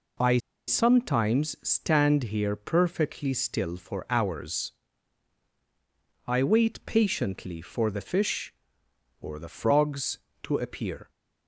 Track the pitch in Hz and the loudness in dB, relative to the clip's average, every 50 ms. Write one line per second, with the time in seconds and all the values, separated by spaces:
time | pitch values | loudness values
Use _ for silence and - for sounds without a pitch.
0 | _ _ _ _ 127 123 127 120 - _ _ _ _ - - - 226 240 247 247 | _ _ _ _ 2 4 4 2 0 _ _ _ _ -4 0 2 4 6 6 6
1 | 247 - 147 117 107 107 113 135 151 - - _ _ - - - _ - 160 147 | 4 2 0 2 2 2 2 2 0 -2 -6 _ _ -6 -6 -4 _ 2 4 4
2 | 147 147 147 147 127 101 104 107 104 101 104 - _ - - 170 180 170 - - | 6 4 4 2 0 -2 -2 0 0 0 -2 -4 _ 0 2 2 2 2 2 -2
3 | 156 - - - 151 139 131 - - - - 117 95 85 87 90 - - 104 95 | -2 -2 -2 -6 -4 -4 -2 -2 -4 -4 -2 -2 -2 -2 -4 -8 -8 -8 -8 -8
4 | - - 123 120 110 95 85 73 73 78 - - - - _ _ _ _ _ _ | -4 -2 0 0 0 0 -2 -6 -8 -8 -6 -8 -8 -8 _ _ _ _ _ _
5 | _ _ _ _ _ _ _ _ _ _ _ _ _ _ _ _ _ _ _ _ | _ _ _ _ _ _ _ _ _ _ _ _ _ _ _ _ _ _ _ _
6 | _ _ _ _ _ - 123 127 135 151 208 226 226 226 - - _ - - 226 | _ _ _ _ _ -2 0 0 2 2 4 2 2 0 -2 -6 _ 0 2 2
7 | 220 190 - - 123 101 95 - - 92 87 82 85 - - - 113 107 95 104 | 2 2 0 -2 -2 -4 -4 -6 -8 -8 -8 -8 -10 -8 -2 -2 0 0 0 -4
8 | - - - 190 208 - - - - - _ _ _ _ _ _ _ _ _ _ | -6 -2 -2 -2 0 0 -4 -6 -8 -12 _ _ _ _ _ _ _ _ _ _
9 | _ _ _ _ - 80 76 76 82 82 - - - 113 139 147 151 151 143 139 | _ _ _ _ -10 -10 -8 -8 -10 -12 -12 -2 0 2 4 4 2 0 -4 -6
10 | - - - _ _ _ _ _ - - 147 - 120 - - - 117 95 82 - | -8 -8 -10 _ _ _ _ _ -4 -4 -2 -2 -2 -6 -6 -6 -6 -6 -6 -8
11 | - _ _ _ _ _ _ _ _ | -12 _ _ _ _ _ _ _ _